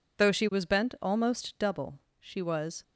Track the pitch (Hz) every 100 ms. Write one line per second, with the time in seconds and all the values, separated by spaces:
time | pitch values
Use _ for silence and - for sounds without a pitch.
0 | _ - 208 190 214 196 175 196 247 -
1 | 190 214 233 240 - - 208 185 131 139
2 | _ _ - 196 170 160 160 - -